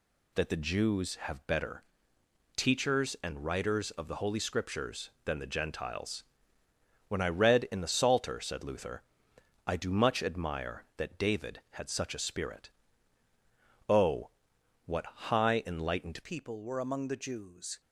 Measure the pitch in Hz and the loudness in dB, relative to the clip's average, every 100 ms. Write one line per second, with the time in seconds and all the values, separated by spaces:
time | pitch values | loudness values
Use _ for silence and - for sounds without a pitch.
0 | _ _ _ - 90 85 76 92 110 101 | _ _ _ -2 0 0 0 2 4 2
1 | 90 - - 73 - 80 - - _ _ | -2 -4 -8 -8 -2 0 0 -10 _ _
2 | _ _ _ _ _ - 131 131 143 135 | _ _ _ _ _ 0 2 2 2 2
3 | 135 - 87 73 76 90 104 107 101 - | 0 -4 -6 -4 0 0 2 0 -2 -8
4 | 82 85 101 107 - 120 - 78 64 - | -8 -2 -2 -2 -2 -2 -2 -6 -6 -8
5 | - _ - 78 65 78 78 - 62 55 | -14 _ -4 -4 -4 -4 -4 -4 -6 -6
6 | - - - _ _ _ _ _ _ _ | -8 -10 -12 _ _ _ _ _ _ _
7 | _ 98 90 85 113 123 123 95 85 - | _ 0 2 6 8 8 4 -4 -2 4
8 | 123 123 - 60 - 69 69 65 - 62 | 6 4 2 -6 -6 -6 -6 -8 -8 -10
9 | _ _ _ - _ _ - 90 92 98 | _ _ _ -20 _ _ -4 -2 0 4
10 | 123 - 95 85 80 69 60 58 - - | 4 4 -4 -2 -4 -4 -6 -10 -16 -8
11 | 76 - 98 98 60 - _ - 76 - | -8 0 0 0 -4 -12 _ -12 -6 -4
12 | 90 76 - - 69 53 - _ _ _ | -4 -4 -6 -4 -6 -8 -18 _ _ _
13 | _ _ _ _ _ _ _ _ - 107 | _ _ _ _ _ _ _ _ 4 6
14 | 90 65 - _ _ _ _ _ - 82 | 6 2 -6 _ _ _ _ _ -4 -4
15 | - - - 113 110 113 - 82 80 90 | -4 -12 0 4 4 2 0 -2 0 -2
16 | - - - 160 123 110 107 131 127 139 | -4 -10 -8 -10 -8 -10 -6 -4 -2 -4
17 | 135 135 131 120 95 87 - - _ | -4 -6 -6 -8 -10 -14 -12 -12 _